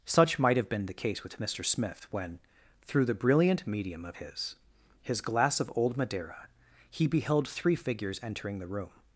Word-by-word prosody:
Such 165 -1 +6
might 125 -2 +6
have 115 -6 0
been 105 -4 -2
the 95 - -8
case - - -4
with - - -13
Mister - - -3
Smith, - - -1
when, 90 -4 -6 0.4
through 135 -3 +2
the 120 - +1
brilliant 160 +7 +4
medium 95 -5 -5
of 85 - -12
his - - -7 0.4
his - - -2
glass 120 +5 +3
of - - -3
old 120 +2 +2
Madeira, 95 - -5 0.4
he 160 -1 +2
beheld 150 -2 +2
three 175 +3 +1
figures 105 -8 -4
entering 100 -3 -6
the 90 - -10
room. 95 -1 -7
115 Hz, 185 wpm, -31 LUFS, 95-140 Hz, 0.4 s, Such